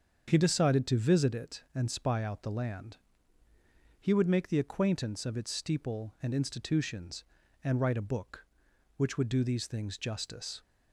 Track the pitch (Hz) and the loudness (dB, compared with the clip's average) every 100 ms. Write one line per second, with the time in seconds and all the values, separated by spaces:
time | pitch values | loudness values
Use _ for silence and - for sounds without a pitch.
0 | _ _ - 165 170 - 156 135 131 123 | _ _ 2 4 6 4 6 4 4 2
1 | 113 175 139 113 117 - _ 131 123 - | 4 4 4 0 -10 -16 _ -4 -2 -2
2 | 135 113 107 101 110 107 120 95 107 - | -2 0 -2 -4 -4 -4 -4 -6 -12 -18
3 | _ _ _ _ _ _ _ _ _ _ | _ _ _ _ _ _ _ _ _ _
4 | - 202 180 185 - 156 139 - 196 180 | 2 4 4 2 2 -2 0 0 0 2
5 | 117 104 123 117 110 - - 156 127 110 | -2 -4 -6 -6 -6 -8 -4 -4 -2 -6
6 | 107 _ 123 135 135 127 - 160 - 104 | -8 _ -2 -2 -2 -6 -2 -2 -2 -8
7 | 90 - _ _ _ _ 139 127 131 117 | -12 -14 _ _ _ _ -2 0 2 0
8 | 104 120 90 - _ _ _ _ _ - | -2 -4 -6 -18 _ _ _ _ _ -2
9 | 135 - 123 127 123 120 - 113 104 - | 0 0 0 2 0 -2 -4 -6 -6 -6
10 | 120 107 - - - - _ _ _ | -6 -6 -8 -10 -10 -12 _ _ _